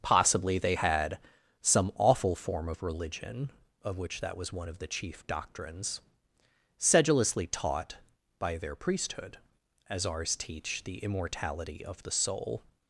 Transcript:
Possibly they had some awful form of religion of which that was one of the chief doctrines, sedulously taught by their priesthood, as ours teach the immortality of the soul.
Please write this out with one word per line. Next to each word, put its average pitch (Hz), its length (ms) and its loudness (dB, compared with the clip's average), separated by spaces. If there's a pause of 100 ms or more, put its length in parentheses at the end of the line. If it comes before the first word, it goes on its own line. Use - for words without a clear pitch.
Possibly 92 560 6
they 92 180 2
had 78 460 2 (420)
some 98 360 4
awful 101 380 4
form 82 340 -4
of 80 140 -6
religion 87 680 -6 (320)
of 95 140 -4
which 90 240 -6
that 90 160 -4
was 90 160 -6
one 85 160 -6
of 85 120 -10
the - 80 -6
chief - 400 -8
doctrines, 82 760 -8 (760)
sedulously 147 680 4
taught 78 500 -4 (440)
by 85 180 -4
their 73 180 -8
priesthood, - 600 -6 (500)
as 95 180 -4
ours 82 300 -2
teach - 480 -8
the 95 140 -8
immortality 85 880 -4
of - 180 -12
the - 100 -8
soul. - 500 -2 (280)